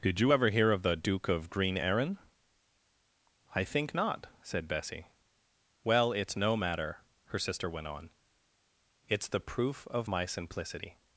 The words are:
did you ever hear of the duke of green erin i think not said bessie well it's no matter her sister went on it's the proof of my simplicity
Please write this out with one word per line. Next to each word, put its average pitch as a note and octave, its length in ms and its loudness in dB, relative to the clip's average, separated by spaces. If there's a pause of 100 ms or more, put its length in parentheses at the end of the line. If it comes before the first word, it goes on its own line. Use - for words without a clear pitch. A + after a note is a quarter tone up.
did F#2 180 2
you B2+ 140 6
ever B2+ 180 6
hear A2 220 6
of F#2+ 120 2
the F2+ 120 4
duke F#2+ 320 0
of E2+ 240 0
green F#2+ 260 0
erin A2 420 0 (1300)
i F#2+ 120 0
think D3+ 280 -2
not F#3 340 -4 (160)
said E2 260 -6
bessie - 380 -6 (760)
well A#2+ 300 4
it's G2+ 240 -2
no G#2+ 180 2
matter E2+ 440 -2 (280)
her - 120 -6
sister - 320 -4
went D#2+ 180 -8
on D2+ 220 -10 (1000)
it's G#2 200 0
the - 120 0
proof - 480 -4
of A#2 220 -2
my F2+ 180 0
simplicity E2+ 720 -8 (200)